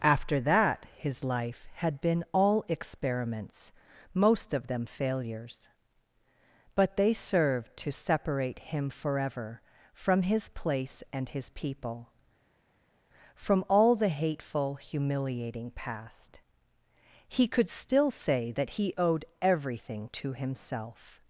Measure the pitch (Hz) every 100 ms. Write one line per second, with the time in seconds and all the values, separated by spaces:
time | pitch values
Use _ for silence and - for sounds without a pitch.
0 | 151 143 - 143 123 190 196 - - -
1 | 147 127 131 123 120 120 - - 170 139
2 | 170 170 - 190 202 214 - - - -
3 | 139 123 120 110 101 - - _ _ -
4 | - 185 208 226 - 135 - 123 117 -
5 | 135 131 117 110 117 - - _ _ _
6 | _ _ _ _ _ _ _ - 190 -
7 | 202 226 - 185 151 127 113 - 147 -
8 | - - - 139 127 - - 151 139 -
9 | 151 139 135 127 110 117 _ _ _ -
10 | - 185 185 220 - - 165 139 131 -
11 | - 135 131 139 - - 147 135 120 117
12 | 120 _ _ _ _ _ _ _ _ _
13 | _ _ - - - 190 - 202 226 226
14 | 208 143 160 151 - 151 139 139 - 151
15 | 143 139 135 123 117 113 120 - - 110
16 | 110 - - - _ _ _ _ _ _
17 | _ - _ - 247 - 196 - - 262
18 | 294 - - 131 117 117 143 - 202 -
19 | 175 160 - _ 185 170 139 117 - 107
20 | 113 - 139 123 131 131 - 120 110 -
21 | - -